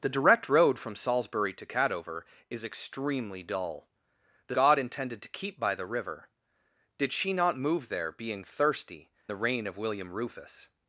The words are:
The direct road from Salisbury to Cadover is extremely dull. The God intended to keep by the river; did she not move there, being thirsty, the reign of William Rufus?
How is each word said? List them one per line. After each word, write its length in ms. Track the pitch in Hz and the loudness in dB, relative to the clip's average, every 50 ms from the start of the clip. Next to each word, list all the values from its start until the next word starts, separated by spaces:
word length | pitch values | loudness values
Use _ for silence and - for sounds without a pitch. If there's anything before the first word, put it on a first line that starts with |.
The 80 | - 139 | 0 0
direct 400 | 127 139 135 175 226 233 - - | 0 4 6 6 6 6 4 4
road 300 | 135 156 175 147 127 - | 6 8 8 8 6 2
from 160 | - 117 104 | -4 -10 -10
Salisbury 580 | - - 131 123 123 113 - - 110 104 95 95 | -4 0 2 2 2 0 0 0 0 0 0 -2
to 120 | - 104 | -8 -14
Cadover 580 | - - 123 135 131 98 87 82 85 80 85 - _ - - _ _ | -4 0 0 0 0 0 -4 -6 -8 -10 -10 -12 _ -20 -20 _ _
is 140 | 120 113 110 | -10 -8 -8
extremely 800 | 110 - - - - - 139 135 147 143 131 117 101 95 92 90 | -8 -10 -10 -14 -12 -8 -4 -4 -2 -2 -2 -4 -6 -8 -10 -6
dull. 440 | 90 101 95 92 85 78 73 _ _ _ _ _ _ _ _ _ _ _ _ _ | -4 -4 -2 -2 -4 -6 -8 _ _ _ _ _ _ _ _ _ _ _ _ _
The 80 | - | -2
God 260 | 127 123 131 143 147 143 | 2 4 6 6 6 6
intended 420 | 131 120 - - 135 127 120 98 | 2 -4 -4 -6 -6 -6 -6 -10
to 80 | - - | -12 -14
keep 300 | - - 196 202 - - | -10 -8 -8 -8 -6 -2
by 160 | 117 104 98 | -2 -2 0
the 100 | 92 92 | -2 -4
river; 440 | 95 113 120 98 90 78 78 - _ _ _ _ _ _ _ _ _ _ _ _ _ _ | -4 -4 -4 -4 -4 -10 -10 -12 _ _ _ _ _ _ _ _ _ _ _ _ _ _
did 140 | - 143 131 | -2 -2 -2
she 220 | - - - 190 | 0 -2 -2 0
not 260 | 190 185 175 175 151 127 | 2 2 2 2 2 2
move 300 | 131 147 165 170 127 - | 0 0 0 0 -2 -4
there, 240 | 101 90 82 80 | -4 -2 -2 -4
being 320 | - - 113 113 107 98 95 | -6 -6 -6 -6 -6 -6 -8
thirsty, 680 | - - - 147 151 135 - - - 90 76 73 _ _ _ _ | -12 0 2 2 2 2 0 -6 -10 -14 -16 -16 _ _ _ _
the 80 | - 104 | -8 -4
reign 300 | 98 110 120 127 120 107 | -2 0 0 0 0 -2
of 120 | 101 90 | -4 -6
William 340 | 98 107 110 104 101 92 90 | -4 -4 -4 -4 -4 -6 -8
Rufus? 580 | 87 104 123 117 - - 73 - - - - _ _ _ _ | -6 -6 -6 -6 -8 -14 -16 -14 -16 -16 -16 _ _ _ _